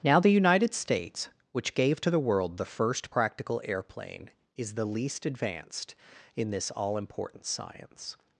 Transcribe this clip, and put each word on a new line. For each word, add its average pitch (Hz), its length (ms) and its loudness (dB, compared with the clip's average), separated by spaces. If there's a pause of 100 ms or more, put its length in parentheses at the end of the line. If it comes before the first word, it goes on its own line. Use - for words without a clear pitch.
Now 151 160 8
the 196 120 6
United 190 420 6
States - 560 -4 (220)
which - 240 -4
gave 139 260 2
to - 80 2
the 165 160 2
world 92 320 2
the 92 80 -2
first - 480 -2
practical - 560 -2
airplane 95 680 -8 (260)
is 107 180 -8
the 113 100 -2
least 110 400 -4
advanced 113 720 -6 (400)
in 110 160 -4
this 98 200 -4
all 104 280 -4
important - 480 -10
science." - 720 -12 (240)